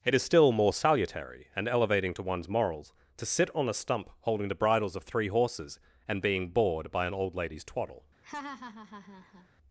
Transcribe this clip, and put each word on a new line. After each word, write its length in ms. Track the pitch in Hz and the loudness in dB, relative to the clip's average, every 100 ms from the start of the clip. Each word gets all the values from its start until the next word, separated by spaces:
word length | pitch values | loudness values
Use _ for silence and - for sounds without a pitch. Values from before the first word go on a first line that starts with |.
It 120 | - | 2
is 80 | 131 | 2
still 280 | - 170 147 | 6 8 8
more 220 | 110 104 | 6 2
salutary 760 | - 156 147 85 85 65 62 71 | 4 2 2 0 -4 -12 -16 -10
and 120 | - 110 | -6 -2
elevating 480 | 123 107 101 90 | 0 2 2 0
to 80 | 87 | -4
one's 260 | 92 90 85 | -4 -6 -2
morals 420 | 110 101 78 - _ _ - | -2 0 -4 -12 _ _ -8
to 80 | |
sit 300 | 113 - 175 | -4 0 0
on 140 | 165 127 | 0 -2
a 40 | |
stump 360 | 104 - 120 - - | -2 -2 -4 -4 -6
holding 260 | - 110 101 | -2 -2 -2
the 100 | 95 | 0
bridles 380 | 107 113 101 | 2 2 0
of 80 | 87 | -6
three 240 | - 117 104 | -4 -2 0
horses 520 | 110 120 - 73 - _ _ - | 2 0 -2 -12 -16 _ _ -6
and 160 | 101 | -2
being 260 | 101 95 90 | 0 0 0
bored 400 | 104 104 80 78 | 2 2 0 -4
by 160 | 92 | -4
an 80 | 90 | -2
old 220 | 98 95 | -2 -4
lady's 280 | 87 82 78 | -2 -6 -8
twaddle. 420 | - - 107 67 _ _ - 294 277 262 247 220 214 208 190 190 185 185 185 _ _ | -10 -6 -8 -10 _ _ -12 -12 -12 -14 -18 -20 -20 -20 -20 -20 -20 -20 _ _ _